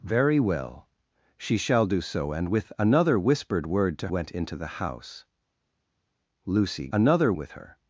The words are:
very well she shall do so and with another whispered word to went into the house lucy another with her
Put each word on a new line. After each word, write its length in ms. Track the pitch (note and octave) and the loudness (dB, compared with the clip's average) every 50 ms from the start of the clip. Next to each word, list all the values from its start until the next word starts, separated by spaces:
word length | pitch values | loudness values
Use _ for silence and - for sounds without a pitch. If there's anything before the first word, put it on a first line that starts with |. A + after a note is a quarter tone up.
| - | -4
very 360 | F#2+ A2+ A#2+ C3+ D3 D3+ D3 | 0 0 2 2 4 4 2
well 480 | B2 G2+ E2+ C#2+ C2 A#1+ B1 - _ _ _ _ _ _ _ _ _ _ _ | 2 2 0 -2 -4 -8 -12 -16 _ _ _ _ _ _ _ _ _ _ _
she 200 | _ - - A2+ | _ -2 -2 0
shall 280 | G2+ - - B2+ A#2 A2+ | 0 2 2 4 4 4
do 160 | F#2 G2 F2+ | 2 2 -2
so 300 | D#2+ - - F2 C#2+ D2 | -2 -2 -4 -4 -2 -2
and 180 | D2+ E2 F#2 F2 | -2 -2 -2 0
with 240 | G2+ A2 - - - - | 0 -2 -2 -4 -4 0
another 400 | G#2+ G#2+ B2+ D#3 F3 E3 C3 G2 | 2 4 4 4 4 4 2 2
whispered 480 | F2 A#2+ D3 - - _ G#2 F2 D2+ | 4 2 0 0 0 _ -2 -2 0
word 320 | D#2 F2 G2+ G2 F#2 D#2 - | 0 0 2 2 0 0 -4
to 80 | - | -6
went 240 | F#2 F2+ F2+ E2 - | -4 -4 -4 -4 -6
into 240 | - F#2 E2+ - - | -6 -6 -6 -6 -6
the 220 | D2+ E2 D#2 - - | -10 -10 -10 -8 -6
house 460 | G2 D#2 B1+ A1+ - - - - - _ _ _ _ _ _ _ _ _ _ _ _ _ _ _ _ _ _ _ _ _ _ _ _ | -6 -6 -6 -10 -14 -18 -20 -20 -20 _ _ _ _ _ _ _ _ _ _ _ _ _ _ _ _ _ _ _ _ _ _ _ _
lucy 440 | F#2+ F#2 G#2+ G2+ F2+ - - C#2 C2+ - | 0 2 2 2 0 -2 -10 -8 -2 0
another 400 | G#2 A2 C3+ E3 E3+ E3 A#2+ F#2+ | 2 4 4 4 4 2 0 0
with 180 | D#2+ C#2+ - | -2 -6 -12
her 260 | - - - - - _ _ | -14 -20 -20 -20 -20 _ _